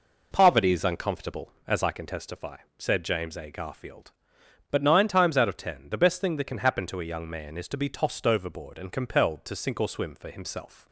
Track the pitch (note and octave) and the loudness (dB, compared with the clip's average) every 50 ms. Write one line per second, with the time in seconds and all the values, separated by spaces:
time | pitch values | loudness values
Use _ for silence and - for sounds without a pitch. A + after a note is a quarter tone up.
0 | _ _ _ _ _ _ - - G3 F3+ - - F#2+ F#2 F2+ D#2+ - F#2+ E2+ - | _ _ _ _ _ _ 4 6 6 8 8 6 4 4 2 4 2 0 0 0
1 | - G#2 F2+ - - F2 - D2+ D2 - _ _ _ - G#2+ F#2+ F#2+ E2+ - - | -2 -4 -4 -4 -8 -10 -8 -8 -12 -12 _ _ _ -2 0 0 0 -2 -2 -4
2 | E2 - F#2 E2+ - - F#2 _ - D#2 C#2 - _ _ _ _ - - G#2 F#2 | -8 -8 -8 -8 -8 -10 -12 _ -10 -12 -12 -14 _ _ _ _ -2 0 0 0
3 | D#2+ - F2+ E2 E2+ D#2+ E2+ F2 D#2 D#2 - - E2 D#2 - _ - D#2+ D2+ - | 0 -2 -2 -2 -4 -6 -8 -10 -12 -10 -10 -8 -8 -8 -10 _ -16 -16 -16 -16
4 | _ - _ _ _ _ _ _ _ _ _ _ _ _ - C#3+ C#3+ D3 D#3 F#3 | _ -20 _ _ _ _ _ _ _ _ _ _ _ _ -2 2 6 6 6 6
5 | G#3+ G#3+ - F#3 F3+ F3 C#3+ C3 A#2+ G#2 - - - F2+ D2 C2 C2+ F2 A2 A2 | 6 6 4 4 4 6 4 4 2 2 0 -4 -8 -8 -8 -8 -8 -8 0 4
6 | E3+ F3+ - - - F#3 D#3+ C#3+ C3+ - C3 G2+ B2 C3 - - F#2 - - F2+ | 4 4 4 2 -2 -2 -2 -2 -4 -6 -6 2 2 2 2 2 -6 -4 -6 -6
7 | E2+ E2 E2 E2 E2 D#2+ E2 D#2+ D2+ D2 D#2 F2 E2+ - - C3+ C#3+ C3+ - - | -4 -4 -6 -6 -6 -6 -8 -8 -8 -8 -8 -8 -6 -6 -4 -4 -4 -6 -2 -2
8 | - C#3+ - - - A#2+ A2+ G2+ F2+ F2+ E2+ - D2 - - - F#2 F2+ - C3+ | -4 -4 -4 -2 0 2 2 2 -2 -6 -10 -10 -14 -12 -12 -12 -12 -8 -6 -6
9 | B2+ - - C#3+ A#2+ E2+ D#2 - _ - G#2 - - C#3 A#2+ - A2 G#2 - - | -6 0 2 2 2 2 0 -4 _ -10 -10 -6 -6 -6 -2 -2 -4 -4 -2 -6
10 | G2 D#2 D2 _ - D#2 - - - - - - - _ - _ _ _ | -6 -6 -8 _ -14 -12 -12 -10 -12 -10 -10 -10 -12 _ -20 _ _ _